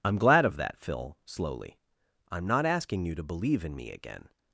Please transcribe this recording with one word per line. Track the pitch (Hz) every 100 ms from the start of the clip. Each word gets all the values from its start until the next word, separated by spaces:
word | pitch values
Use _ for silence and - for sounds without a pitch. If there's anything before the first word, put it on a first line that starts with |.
"I'm | 101 101
glad | 113 160
of | 131 73
that, | 67 -
Phil," | - 64 64 -
slowly. | - - 80 62 50 - _ _ _ _ _
"I'm | 87 92
not | 127
asking | 160 175 - 98
you | 87
to | 80
believe | 76 85 120 135
in | 82 69
me | 58
again. | 50 55 50 50 _ _